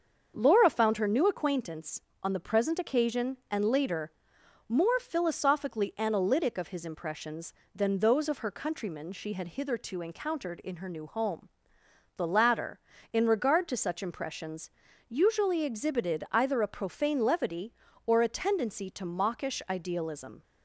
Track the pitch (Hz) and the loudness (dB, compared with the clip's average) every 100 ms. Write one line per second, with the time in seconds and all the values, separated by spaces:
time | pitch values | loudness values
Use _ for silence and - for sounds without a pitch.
0 | _ _ _ - 240 415 370 - 220 220 | _ _ _ 2 6 8 6 6 2 2
1 | 208 226 381 - 294 277 196 160 - - | 0 4 2 2 -2 -2 -4 -10 -10 -14
2 | _ _ 196 185 - 220 240 339 330 254 | _ _ -4 -2 2 2 2 -2 0 2
3 | 233 240 247 262 _ 208 208 269 269 165 | 2 0 -2 -6 _ 0 2 2 0 -2
4 | 156 _ _ _ _ _ _ 233 403 494 | -6 _ _ _ _ _ _ 2 4 2
5 | - 339 339 - 277 294 269 220 202 - | 0 0 0 2 2 2 -2 -2 -2 0
6 | 220 208 185 294 254 185 170 175 165 156 | 0 2 2 2 0 -4 -6 -8 -8 -8
7 | 160 156 156 156 170 _ _ - 202 196 | -8 -8 -8 -10 -12 _ _ -2 0 2
8 | 220 277 294 - 214 - 302 311 208 151 | 4 2 0 -4 -6 -6 -6 -4 -6 -6
9 | 160 196 208 190 175 - 277 240 - 180 | -10 -8 -8 -6 -6 -6 -4 -4 -4 -8
10 | 165 - - 311 180 165 - 170 185 165 | -8 -8 -6 -4 -6 -8 -10 -8 -8 -8
11 | 156 220 220 170 - _ _ _ _ _ | -6 -2 -2 -2 -12 _ _ _ _ _
12 | _ - 165 202 240 208 120 - _ - | _ -6 0 4 4 2 -4 -10 _ -20
13 | - 226 226 220 262 330 349 254 190 - | -4 2 4 4 4 2 2 -4 -2 -4
14 | 185 - 160 - 160 160 - _ _ _ | -8 -6 -8 -6 -10 -10 -14 _ _ _
15 | _ 240 392 415 392 349 294 214 302 262 | _ 2 4 4 2 2 0 0 0 0
16 | 175 156 - 226 262 262 208 - 190 - | 0 -2 0 2 2 2 0 -2 -8 -2
17 | 294 294 226 339 208 170 214 _ _ _ | 0 2 2 2 -2 -4 -8 _ _ _
18 | - 226 233 - 381 392 233 - 190 - | 2 2 2 0 0 0 -2 -4 -8 -6
19 | 180 175 202 233 277 - - 190 175 170 | -6 -2 -2 -2 -6 -6 -6 -6 -4 -4
20 | 160 151 127 117 _ _ | -4 -6 -12 -18 _ _